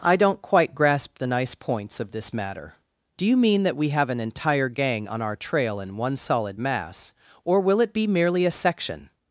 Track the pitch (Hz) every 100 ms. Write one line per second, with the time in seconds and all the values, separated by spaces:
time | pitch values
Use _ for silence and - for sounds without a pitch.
0 | 175 180 196 196 - 180 165 139 147 139
1 | - _ 127 123 127 - - 113 104 -
2 | 107 113 - 117 98 90 76 _ _ _
3 | _ - 196 254 226 202 190 135 151 147
4 | 135 120 113 - 160 143 131 120 135 113
5 | 104 113 110 104 - 156 117 101 95 101
6 | 123 135 - 127 104 101 131 120 82 -
7 | - _ _ _ - 190 190 202 226 220
8 | 214 185 175 180 180 - 180 170 - 80
9 | 69 _ _